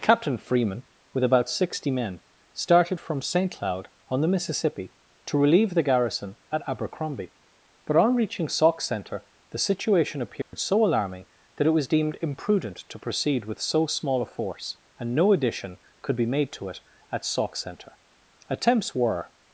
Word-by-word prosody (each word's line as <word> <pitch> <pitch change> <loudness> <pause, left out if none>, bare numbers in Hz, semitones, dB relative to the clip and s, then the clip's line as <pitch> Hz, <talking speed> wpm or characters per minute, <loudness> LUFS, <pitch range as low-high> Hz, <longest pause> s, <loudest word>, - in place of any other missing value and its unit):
Captain 185 - +4
Freeman, 120 -2 -1 0.3
with 130 - 0
about 125 -1 +5
sixty 175 -6 -1
men, 115 -10 -3 0.3
started 175 +1 +4
from 155 -4 -5
Saint 180 +6 0
Cloud, 95 +1 -5 0.2
on 130 +2 0
the 160 - +3
Mississippi, 175 -6 -1 0.3
to - - -2
relieve 175 +8 +5
the 170 - +4
garrison 120 -7 0
at 155 0 -1
Abercrombie, 150 - -6 0.5
but 150 - +2
on 225 +9 +6
reaching 210 -9 0
Sauk 165 +2 +4
Center 105 -3 -4 0.2
the - - -8
situation 190 - +2
appeared - - -8
so 215 +3 +3
alarming 95 - -1 0.3
that 145 - +2
it 160 - +6
was 155 -4 +2
deemed 155 +2 +1
imprudent 155 - -1
to - - -11
proceed 135 -6 -1
with 110 +1 -8
so 160 0 +2
small 135 -4 0
a - - -4
force, - - -7 0.2
and 120 0 -4
no 185 +8 +6
addition 115 - -2 0.2
could 135 -4 -2
be 120 -1 +1
made 140 +3 0
to - - -8
it - - -11 0.3
at - - -4
Sauk - - -1
Center. - - -9 0.5
Attempts 235 - +1
were 115 -9 0
145 Hz, 165 wpm, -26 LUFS, 120-170 Hz, 0.5 s, on